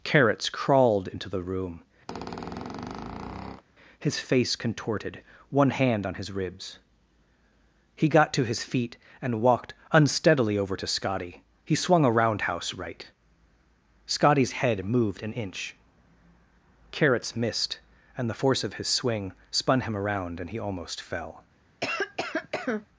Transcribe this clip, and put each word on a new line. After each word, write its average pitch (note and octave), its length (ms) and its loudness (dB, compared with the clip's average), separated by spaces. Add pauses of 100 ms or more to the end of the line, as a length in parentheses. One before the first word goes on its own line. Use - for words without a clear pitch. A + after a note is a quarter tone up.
Carrots A#2+ 460 4
crawled A#2 580 4
into - 220 -10
the F#2+ 140 -4
room, F2+ 400 -6 (2250)
his - 220 -2
face - 360 2
contorted, G#2+ 680 -4 (280)
one C3+ 220 4
hand A2+ 340 2
on F#2 100 -4
his G2+ 160 -10
ribs. F#2+ 460 -8 (1160)
He D#3+ 120 2
got D#3 260 4
to C#3 100 0
his A2 200 -4
feet A#2+ 340 -4 (240)
and A#2 200 -2
walked A#2+ 320 2 (180)
unsteadily C#3 680 6
over F#2+ 180 0
to F#2+ 120 -6
Scotty. F#2 560 -6 (220)
He D#3 100 2
swung E3+ 280 4
a A#2+ 80 6
roundhouse A2 600 0
right. F2 360 -12 (960)
Scotty's C#3+ 480 4
head A2 300 0
moved G#2+ 380 0
an A2 120 -8
inch. - 420 -8 (1160)
Carrots B2+ 440 2
missed, - 440 -2 (360)
and A#2+ 140 -2
the G#2 60 -4
force C3 300 2
of G#2+ 100 -6
his - 140 -8
swing G#2 440 -2 (180)
spun C3 320 2
him G#2+ 140 -4
around G2 440 -4
and F2 100 -8
he A2 100 -8
almost F#2+ 420 -8
fell. E2 420 -10 (1600)